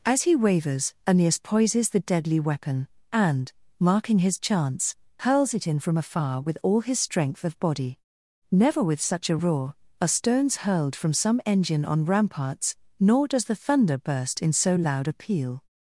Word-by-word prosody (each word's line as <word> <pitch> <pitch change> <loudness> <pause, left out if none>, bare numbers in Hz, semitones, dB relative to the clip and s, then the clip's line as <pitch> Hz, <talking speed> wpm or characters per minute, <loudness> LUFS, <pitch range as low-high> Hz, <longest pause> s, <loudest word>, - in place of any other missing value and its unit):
As 250 +3 +3
he 350 -1 +5
wavers 160 - +1
Aeneas 175 -4 +4
poises 220 +1 +2
the 205 - +2
deadly 165 -3 0
weapon, 140 -3 -3 0.3
and, 150 - +1 0.3
marking 205 +5 +3
his 185 -1 +1
chance, 175 -6 -1 0.2
hurls 270 0 +2
it 195 -6 -4
in 155 -3 0
from 165 +3 -1
afar 150 -5 -3
with 160 +3 -4
all 210 +4 +3
his 255 +2 -2
strength 155 -6 -1
of 165 -3 -5
body. 140 -7 -3 0.5
Never 280 - +4
with 155 -4 -1
such 180 +1 -1
a 165 - +1
roar 155 -4 -2 0.3
are 175 - +1
stones 255 - +2
hurled 165 -9 -1
from 165 -3 -2
some 220 - +2
engine 175 -8 +1
on 155 +1 0
ramparts, 180 -8 -1 0.2
nor 245 +9 +5
does 265 -6 -1
the 225 - -2
thunder 230 - +2
burst 130 -1 -3
in 160 -2 +1
so 180 +5 +3
loud 145 -6 -1
a 155 - -1
peal. 140 - -5
175 Hz, 175 wpm, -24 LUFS, 150-215 Hz, 0.5 s, he